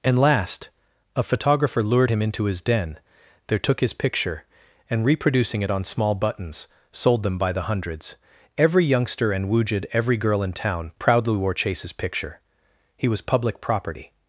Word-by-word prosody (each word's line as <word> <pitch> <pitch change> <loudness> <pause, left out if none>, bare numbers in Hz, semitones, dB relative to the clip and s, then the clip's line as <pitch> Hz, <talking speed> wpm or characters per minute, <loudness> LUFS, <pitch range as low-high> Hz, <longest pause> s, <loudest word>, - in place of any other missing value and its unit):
And 130 0 +3
last, 140 -8 +3 0.5
a - - +2
photographer 145 -5 +2
lured 125 +4 +4
him 110 -2 0
into 110 0 -1
his 95 -3 -2
den, 100 -10 -1 0.5
there - - +1
took - - 0
his - - +3
picture, - - -2 0.4
and 115 -1 0
reproducing 130 -6 +3
it 100 - -2
on 95 -1 -1
small 105 +2 +1
buttons, 95 -5 -4 0.2
sold 120 -3 +3
them 95 -3 -2
by 95 0 0
the 95 -1 -4
hundreds. 85 -7 -5 0.4
Every 165 +3 +5
youngster 125 -4 +1
and 95 0 -2
wujid 110 -3 +1
every 115 +2 +2
girl 105 -2 +1
in 95 -2 -3
town 85 -5 -4
proudly 120 -2 +3
wore 95 -2 -1
Chase's - - -1
picture. - - -6 0.6
He 125 - 0
was 110 - -1
public 120 -4 -1
property. - - -4
110 Hz, 170 wpm, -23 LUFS, 95-125 Hz, 0.6 s, Every